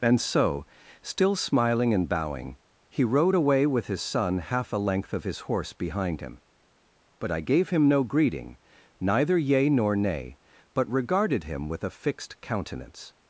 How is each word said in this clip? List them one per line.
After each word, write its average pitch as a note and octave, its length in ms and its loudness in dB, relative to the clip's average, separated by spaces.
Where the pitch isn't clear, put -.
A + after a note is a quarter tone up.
And A#2+ 180 6
so, E2 460 0
still G3 340 0
smiling A#2+ 580 2
and F#2 160 2
bowing, C#2+ 480 -4
he - 140 0
rode D3 320 2
away C#3+ 340 4
with B2+ 200 0
his G2 140 -4
son F#2 380 -2
half B2 340 -4
a A2+ 40 -2
length G2 360 -2
of F2+ 120 -6
his F#2 160 -6
horse G2 320 -4
behind F2 480 -4
him. B1 200 -12
But F#2+ 140 -4
I E2 80 -2
gave D3+ 300 0
him D#3 180 4
no C#3+ 160 4
greeting, F#2 540 -2
neither C3+ 380 2
yea C#3 320 2
nor G#2+ 260 2
nay, D#2 400 -2
but B2 180 -2
regarded C3+ 520 0
him D2+ 240 -6
with E2 160 -4
a F#2+ 60 -4
fixed - 520 -8
countenance. D2 720 -8